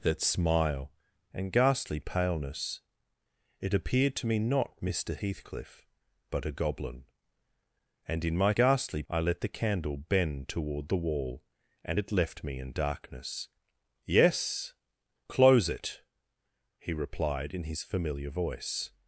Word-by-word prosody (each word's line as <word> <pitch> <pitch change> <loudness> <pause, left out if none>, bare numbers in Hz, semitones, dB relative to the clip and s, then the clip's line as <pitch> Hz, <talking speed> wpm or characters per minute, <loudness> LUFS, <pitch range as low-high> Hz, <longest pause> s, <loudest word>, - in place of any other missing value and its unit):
That - - +1
smile 80 -5 +2 0.4
and 95 +1 -5
ghastly 125 - +3
paleness! 80 -4 -2 0.8
It 95 0 0
appeared 130 - +2
to 120 - -2
me 110 -1 +2
not 125 +6 0
Mister - - -1
Heathcliff, 100 -1 -7 0.5
but - - -2
a - - -2
goblin; 60 +1 -4 1.0
and 80 0 -2
in 80 0 0
my 100 +3 +4
ghastly 125 - +3
I 85 - +1
let 85 +1 0
the - - -1
candle 90 -10 -2
bend 80 -4 0
toward 75 -2 -4
the 90 -1 +1
wall, 70 -6 -3 0.4
and - - 0
it 105 0 -1
left 90 -5 0
me 70 -3 -5
in 65 -1 -8
darkness. 70 -3 -4 0.6
"Yes, - - +4 0.5
close 130 -6 +8
it," - - -5 0.8
he 85 - -4
replied 75 0 -3
in 90 - -4
his 80 0 -4
familiar 75 -6 -3
voice. 85 +4 -3
80 Hz, 130 wpm, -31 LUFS, 75-100 Hz, 1.0 s, close